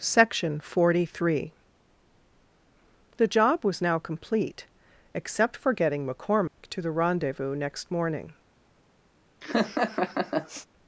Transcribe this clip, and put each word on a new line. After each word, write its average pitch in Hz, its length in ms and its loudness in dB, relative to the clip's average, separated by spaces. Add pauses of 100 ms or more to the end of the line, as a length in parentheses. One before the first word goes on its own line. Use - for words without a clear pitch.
Section 170 560 2
forty 170 480 2
three 160 460 -2 (1600)
The 226 100 4
job 233 360 4
was 190 200 0
now 170 160 2
complete, - 680 -4 (480)
except - 420 -2
for - 180 0
getting 147 340 0
McCormick 185 640 -2
to 190 100 -8
the 165 80 -4
rendezvous 156 640 0
next 143 380 -6
morning. 165 420 -4 (2500)